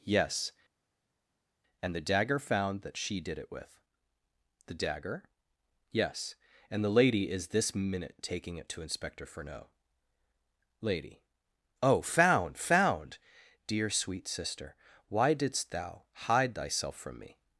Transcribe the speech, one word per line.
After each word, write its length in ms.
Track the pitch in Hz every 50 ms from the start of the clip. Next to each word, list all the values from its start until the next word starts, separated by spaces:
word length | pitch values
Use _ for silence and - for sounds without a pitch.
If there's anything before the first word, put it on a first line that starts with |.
| _
"Yes, 480 | - 104 98 80 - - - - - _ _ _ _ _ _ _ _ _ _ _ _ _ _ _ _ _ _ _ _ _ _ _ _ _ _
and 140 | - 90 85
the 60 | 85
dagger 400 | 76 87 95 98 110 127 143 143
found 420 | - - 117 101 98 98 98 98
that 140 | - - -
she 240 | - - - 107 92
did 180 | 78 90 78 73
it 140 | - _
with" 260 | - - - - - _ _ _ _ _ _ _ _ _ _ _ _ _ _ _ _ _ _
"The 80 | - 87
dagger?" 540 | 78 - 80 73 78 76 92 123 190 - _ _ _ _ _ _ _ _ _ _ _ _ _
"Yes, 420 | - 110 98 76 - - - - - _ _ _ _ - - _
and 160 | 104 104 104
the 60 | 101
lady 400 | 104 120 131 131 117 101 98 -
is 180 | 95 92 85 -
this 240 | - 104 - -
minute 440 | - 101 98 98 92 90 85 - - -
taking 360 | - - 90 87 - 87 85
it 120 | 80 - -
to 120 | - -
Inspector 420 | 82 80 - - - 73 - - 69
Furneaux" 440 | - - - 73 71 73 - - _ _ _ _ _ _ _ _ _ _ _ _ _ _ _ _ _ _ _ _ _ _ _
"Lady? 420 | 110 110 95 80 67 - - _ _ _ _ _ _ _ _ _ _ _ _ _
Oh, 180 | - 135 123 87
found! 580 | - - - - 175 185 165 110 87 76 -
found! 600 | - - - 165 185 196 170 101 78 76 67 - - _ - - - - - _ _ _
dear, 220 | - 107 107 107 107
sweet 360 | - - - - 92 92 -
sister, 520 | - - - 85 - - - 73 - - _ _ - - - _ _
why 240 | 95 107 123 147 160
didst 360 | 139 143 131 - - - _
thou 360 | - 87 87 87 87 90 _ _ _
hide 420 | - - - 117 127 131 127 104
thyself 400 | 85 71 73 - - - 71 -
from 240 | - - 69 62 57
me?" 200 | 53 - - _ _ _ _